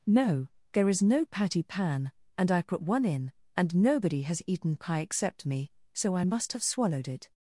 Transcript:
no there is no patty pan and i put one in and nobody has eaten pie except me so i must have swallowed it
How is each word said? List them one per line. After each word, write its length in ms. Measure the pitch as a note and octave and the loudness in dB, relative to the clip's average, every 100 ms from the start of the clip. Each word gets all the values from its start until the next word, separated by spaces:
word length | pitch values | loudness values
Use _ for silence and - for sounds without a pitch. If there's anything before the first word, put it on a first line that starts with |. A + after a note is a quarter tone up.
| - | 4
no 400 | A3 C4 C#3 C3 - _ | 4 4 0 -4 -14 _
there 160 | G#3 G3 | 0 2
is 120 | F#3+ | 4
no 240 | G3+ C#4 | 4 4
patty 380 | D#4+ G3 G3 F3 | 0 -2 0 0
pan 480 | - F#3+ F3+ C3+ C3+ _ - - | -2 -2 -2 -2 -4 _ -14 -2
and 140 | F#3 | 2
i 100 | F3+ | 2
put 200 | - - | 0 -4
one 240 | D#3+ B3 | -2 0
in 280 | A#3+ C#3 C3 _ _ | 0 -2 -6 _ _
and 200 | - F3+ | -2 2
nobody 460 | F3 A3+ D4 F#3 C#3+ | 4 4 2 0 -2
has 200 | C#3 E3+ - | -4 -6 -4
eaten 300 | F3+ E3 D3+ | -4 -2 -4
pie 220 | - D#3+ | -2 -4
except 460 | D#3+ - G3+ - | -2 -4 -4 -4
me 260 | C#3 C3+ C#3 - - | -4 -4 -6 -12 -14
so 220 | - G#3 | -4 -2
i 100 | F#3 | 0
must 280 | F#3 A#3 - | 0 0 -4
have 120 | B3 | -6
swallowed 440 | - - A3 C#3 C3 | -4 0 0 0 -4
it 220 | C3 - _ | -10 -12 _